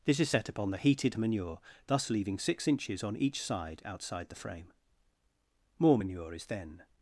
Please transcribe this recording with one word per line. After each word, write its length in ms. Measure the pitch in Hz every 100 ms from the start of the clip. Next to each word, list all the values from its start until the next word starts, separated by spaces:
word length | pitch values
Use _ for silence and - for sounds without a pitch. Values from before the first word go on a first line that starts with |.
This 160 | - 143
is 120 | 151
set 180 | 117 -
upon 220 | - 101
the 80 | 98
heated 400 | 143 139 131 110
manure, 420 | 113 110 87 82 - - -
thus 220 | 117 -
leaving 280 | 110 101 95
six 280 | - 170 -
inches 380 | 139 - 95
on 140 | 107 110
each 240 | 135 -
side 400 | - 98 80 80
outside 460 | 104 92 - 90 87
the 120 | -
frame. 300 | - 85 87 _ _ _ _ _ _ _ _ _ _ _
More 200 | 165 123
manure 400 | 95 90 82 85
is 100 | -
then 380 | 104 80 82 - _